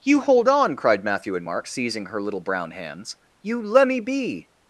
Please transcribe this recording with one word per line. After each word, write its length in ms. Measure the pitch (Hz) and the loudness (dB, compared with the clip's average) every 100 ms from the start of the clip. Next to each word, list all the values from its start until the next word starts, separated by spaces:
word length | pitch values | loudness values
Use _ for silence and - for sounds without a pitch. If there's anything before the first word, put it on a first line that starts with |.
"You 180 | 262 285 | 4 2
hold 260 | 269 247 233 | 6 6 6
on," 280 | 285 247 | 4 2
cried 280 | 131 127 104 | 2 2 2
Matthew 320 | 104 98 107 | 2 -2 -2
and 100 | 92 | -6
Mark, 260 | 85 95 - | -4 -8 -6
seizing 420 | - 120 110 95 | -6 -6 -6 -8
her 140 | 110 | -6
little 200 | 101 98 | -6 -6
brown 300 | 90 92 82 | -4 -4 -4
hands. 440 | 85 80 78 104 - _ _ | -10 -12 -14 -16 -18 _ _
"You 200 | 202 240 | -8 -6
lemme 420 | 208 247 262 254 | 2 4 4 0
be!" 460 | 214 269 226 92 - _ | -4 -4 -4 -8 -12 _